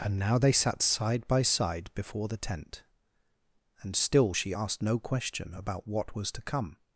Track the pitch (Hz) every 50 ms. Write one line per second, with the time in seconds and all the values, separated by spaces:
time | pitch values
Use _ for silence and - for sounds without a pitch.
0 | - 104 98 98 95 104 120 127 123 139 127 - - 120 - - - - - -
1 | 113 110 120 120 110 - 131 131 127 - - - 113 87 82 85 95 - _ -
2 | 101 - - 107 104 107 110 - - - 98 76 - - - - _ _ _ _
3 | _ _ _ _ _ _ _ _ _ _ _ _ _ _ _ _ - 98 95 -
4 | - - - 143 127 98 87 - - 98 92 98 110 98 - - 101 107 117 113
5 | - - 131 127 - - - - - - 87 92 98 - 95 92 - 107 104 107
6 | - - - 110 101 - - - - - - 143 110 90 101 _ _ _ _